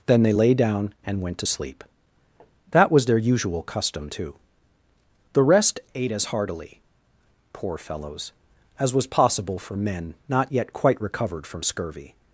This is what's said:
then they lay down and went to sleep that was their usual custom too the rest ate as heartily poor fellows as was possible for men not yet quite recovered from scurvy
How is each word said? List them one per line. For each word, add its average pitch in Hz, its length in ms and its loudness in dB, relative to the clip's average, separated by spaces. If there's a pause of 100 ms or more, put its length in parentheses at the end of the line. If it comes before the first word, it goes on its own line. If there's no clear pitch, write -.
then 117 180 6
they 110 100 4
lay 113 220 6
down 104 400 0 (120)
and 98 160 -4
went 87 180 -4
to 101 60 -6
sleep - 400 -6 (880)
that 180 200 4
was 135 140 4
their 117 120 2
usual 107 440 0
custom - 480 -6
too 73 280 -10 (960)
the 139 100 4
rest 185 360 4 (140)
ate 127 180 -4
as 104 140 -2
heartily 90 560 -6 (720)
poor 90 240 -6
fellows 76 560 -10 (460)
as 131 140 0
was 127 140 2
possible 98 520 2
for - 180 -10
men 92 380 -6 (120)
not 131 240 0
yet 120 220 -2
quite - 280 2
recovered 95 440 -6
from 85 160 -12
scurvy 73 540 -6 (180)